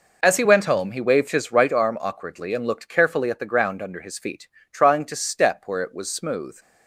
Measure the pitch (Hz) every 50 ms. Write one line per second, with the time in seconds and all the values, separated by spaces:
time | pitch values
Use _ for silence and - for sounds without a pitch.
0 | _ _ _ _ - 185 185 - 240 208 202 196 196 170 131 95 92 98 113 131
1 | 117 123 131 143 139 - - 147 120 - 117 117 127 139 135 120 113 113 117 -
2 | - 98 - - - 85 82 - 85 92 107 123 120 117 107 - - _ - 175
3 | 170 165 - 156 127 120 113 _ 123 104 117 120 110 98 95 95 101 95 90 85
4 | 80 92 - - - 107 - _ - _ _ _ _ _ - - 151 143 147 151
5 | 151 - 156 - - - - - 170 110 82 _ _ - 98 92 90 - - 87
6 | 98 - - - - 160 127 90 73 64 - - _ _ _ _ _